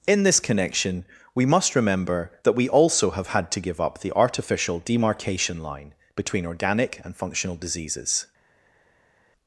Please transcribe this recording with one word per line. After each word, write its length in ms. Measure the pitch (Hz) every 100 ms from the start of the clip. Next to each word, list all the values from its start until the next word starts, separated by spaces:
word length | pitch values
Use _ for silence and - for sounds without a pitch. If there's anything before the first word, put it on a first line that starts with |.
| -
In 160 | 202
this 160 | 196 -
connection, 640 | - 104 90 - 98 90 - - _
we 100 | 123
must 300 | 127 175 -
remember 560 | 135 107 95 90 87 85 -
that 100 | 127
we 160 | 113 127
also 400 | 139 160 - 98
have 180 | 95 92
had 240 | 104 85
to 80 | 104
give 220 | 90 82
up 180 | 82 -
the 140 | 98
artificial 680 | - 123 - - 92 - 85
demarcation 800 | - 117 110 104 - 92 - 85
line 320 | 78 71 73 _ _ -
between 300 | - 104 85
organic 560 | 85 98 104 127 -
and 140 | - 95
functional 400 | 92 - 92 85
diseases. 720 | 85 85 78 - - - - _ _ _ _ _ _ _ _ _ _ _